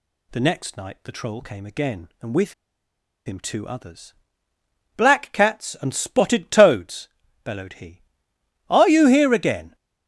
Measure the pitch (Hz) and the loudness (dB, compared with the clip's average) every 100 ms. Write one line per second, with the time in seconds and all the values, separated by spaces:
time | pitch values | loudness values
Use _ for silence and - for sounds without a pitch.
0 | _ _ _ 123 139 180 - - 95 - | _ _ _ -2 -2 -2 -12 -14 -16 -14
1 | - - 120 110 - 101 101 123 143 95 | -16 -12 -10 -12 -14 -16 -12 -6 -6 -8
2 | 85 _ 117 139 202 - _ _ _ _ | -14 _ -6 -4 -4 -8 _ _ _ _
3 | _ _ - 95 - 107 101 123 90 82 | _ _ -14 -12 -10 -10 -10 -14 -16 -20
4 | - _ _ _ _ _ _ _ _ - | -20 _ _ _ _ _ _ _ _ 0
5 | 240 269 - - 208 214 - - 135 - | 2 2 -2 0 0 0 -16 -8 -8 -8
6 | - - 240 233 - 214 196 110 85 - | -2 0 2 0 0 6 6 6 -6 -16
7 | - _ _ _ - 101 95 - 87 90 | -18 _ _ _ -12 -10 -12 -18 -20 -20
8 | _ _ _ _ _ _ _ 208 339 311 | _ _ _ _ _ _ _ 2 4 4
9 | 294 269 285 226 156 92 80 _ _ _ | 4 4 2 0 -2 -6 -12 _ _ _